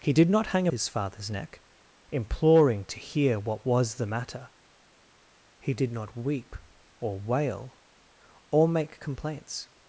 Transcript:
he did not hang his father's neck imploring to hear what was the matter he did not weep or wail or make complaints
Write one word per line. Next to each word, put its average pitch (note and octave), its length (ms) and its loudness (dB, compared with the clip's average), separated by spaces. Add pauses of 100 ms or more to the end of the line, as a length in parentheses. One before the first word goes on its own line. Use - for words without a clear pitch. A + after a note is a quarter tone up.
he C#3+ 120 0
did E3 180 6
not G#3+ 160 2
hang F#3 200 0
his C3 200 -2
father's G2+ 420 -6
neck G#2+ 320 -8 (480)
imploring C#3 760 4
to - 140 -12
hear C#3 380 0
what G#2+ 280 -6
was B2 300 2
the A#2 120 -4
matter A#2 420 -8 (1080)
he C#3 140 -4
did A#2+ 180 -2
not A2+ 260 -10
weep B2+ 380 -6 (460)
or G2+ 180 -6
wail A#2 640 -4 (680)
or D#3 200 4
make E3 320 -2
complaints - 680 -10 (200)